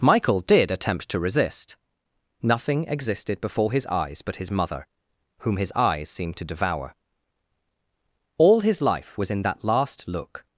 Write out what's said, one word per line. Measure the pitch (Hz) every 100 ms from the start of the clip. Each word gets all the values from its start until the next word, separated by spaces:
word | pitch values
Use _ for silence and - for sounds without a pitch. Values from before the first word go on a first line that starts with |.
Michael | 123 226 - 98
did | - 196 92
attempt | 92 - 87 -
to | 92
resist. | 87 131 92 - - - _ _ _ _ _ _
Nothing | 117 117 - 147 160
existed | 147 123 98 - 101
before | 104 - 107
his | 135
eyes | - 90 73 76
but | - -
his | 92
mother, | 101 87 69 - _ _ _ _ _
whom | 120 98
his | 95
eyes | - 120 76 76
seemed | - 85 82
to |
devour. | 80 80 92 78 67 _ _ _ _ _ _ _ _ _ _ _ _ _ _ -
All | 170 226
his | 202 190
life | 135 78 - -
was | 98
in | 101
that | 98 -
last | 107 117 139 - -
look. | 87 - - _